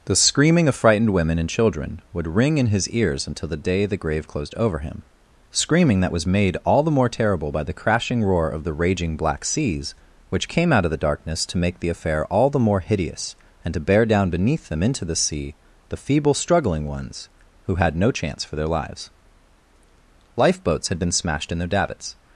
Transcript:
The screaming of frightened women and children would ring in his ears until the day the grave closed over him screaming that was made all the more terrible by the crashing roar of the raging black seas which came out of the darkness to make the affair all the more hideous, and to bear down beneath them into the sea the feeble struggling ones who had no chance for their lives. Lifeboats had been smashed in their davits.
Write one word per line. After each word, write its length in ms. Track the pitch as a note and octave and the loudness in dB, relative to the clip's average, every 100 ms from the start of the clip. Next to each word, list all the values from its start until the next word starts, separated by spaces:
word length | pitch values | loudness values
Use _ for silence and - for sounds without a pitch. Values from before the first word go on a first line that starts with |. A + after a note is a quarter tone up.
The 100 | - | 0
screaming 520 | F#2 - - D3+ E3+ D#3+ | 2 2 4 4 6 2
of 60 | |
frightened 380 | - A2+ G#2+ A2+ | 4 4 6 4
women 260 | F#2 D#2+ E2 | 4 2 0
and 100 | E2 | 0
children 540 | - A2+ E2 E2+ A2+ _ | 2 2 0 -8 -10 _
would 240 | F2 D#2+ | -6 -2
ring 220 | F2 C#3 D#3 | 2 2 2
in 100 | A#2+ | 2
his 220 | G2+ - | 0 0
ears 380 | A2+ G2 C#2 - | 0 0 -2 -6
until 200 | D2 D#2 | -8 -6
the 100 | D#2 | -4
day 280 | F#2 F#2 | -2 0
the 160 | G2+ F#2+ | 0 -2
grave 260 | D#2+ D#2 - | -2 -4 -4
closed 280 | D2+ D2 | -8 -8
over 240 | - A2+ D2+ | -2 -2 -2
him 240 | C#2+ - - _ _ _ _ | -8 -12 -18 _ _ _ _
screaming 460 | - - E3 E3 F#2+ | -6 0 4 4 4
that 140 | F#2 | 2
was 120 | E2 | 0
made 320 | F2 G2 G2 D#2+ | 0 2 2 0
all 160 | F2 A#2 | 2 2
the 80 | D#3+ | 2
more 200 | C#3+ B2 | 2 0
terrible 420 | - A2 F2+ D2+ | 0 0 0 -2
by 100 | D2+ | -4
the 120 | D2+ | -6
crashing 500 | - - A2+ - A#2+ | -4 0 0 0 0
roar 260 | G2+ F2+ D#2+ | 2 2 0
of 140 | D#2 | -2
the 100 | D#2+ | -6
raging 420 | D2+ E2+ F2+ E2+ | 0 0 0 -2
black 300 | D#2 D#2 C#2+ | -2 -2 -2
seas 480 | - - C#3 D2 C#2 - _ _ - | -4 -2 -2 -2 -8 -14 _ _ -6
which 180 | F#2 - | -4 -2
came 240 | - F3 | 0 2
out 140 | B2 | 2
of 60 | F2 | 2
the 60 | D2+ | 0
darkness 480 | D2+ D2 - D#2+ | -2 -2 -6 -6
to 120 | - F#2 | -4 0
make 240 | F2 - | -2 -2
the 80 | E2+ | -6
affair 360 | E2 E2 D#2 - | -4 -2 -2 0
all 220 | F#2+ C3+ | 2 2
the 80 | C#3+ | 2
more 220 | A2 G2 | 2 0
hideous, 560 | - G#2 D#2+ - - - - _ | 0 -2 -2 -6 -12 -14 -20 _
and 80 | E2+ | -6
to 80 | E2 | -4
bear 240 | D2+ G2+ | 2 4
down 240 | A2+ G#2 F#2+ | 4 2 2
beneath 400 | E2+ G#2 D#3+ - | 2 0 -2 -4
them 120 | D#2+ | -2
into 220 | G#2 C#3 | 0 -2
the 120 | E2 | -4
sea 400 | D#2+ - D2+ C#2 - _ _ _ | -4 -4 -4 -8 -14 _ _ _
the 80 | E2+ | -12
feeble 360 | - D3 D3 | 0 2 2
struggling 520 | C3+ - F3 B2 D#2 | 0 2 2 2 -2
ones 420 | D2 C#2 B1+ - - _ - _ | -4 -8 -10 -14 -18 _ -20 _
who 120 | - | -6
had 220 | F2 F2 D#2 | 0 0 2
no 140 | G#2+ | 0
chance 340 | - D2+ - | 0 -6 -8
for 100 | - | -10
their 140 | D2+ D#2 | -6 -2
lives. 420 | D#2+ - - - _ _ _ _ _ _ _ _ _ _ _ _ - | -2 -4 -12 -18 _ _ _ _ _ _ _ _ _ _ _ _ 2
Lifeboats 500 | D3 F#3 - D2+ - | 2 2 0 -2 -2
had 100 | E2+ | -2
been 140 | F2 | 0
smashed 400 | - F2 D2 - | 0 -2 -4 -4
in 60 | E2+ | -6
their 100 | F2 | -2
davits. 480 | G2 E2+ - - - _ | -2 -2 -6 -14 -18 _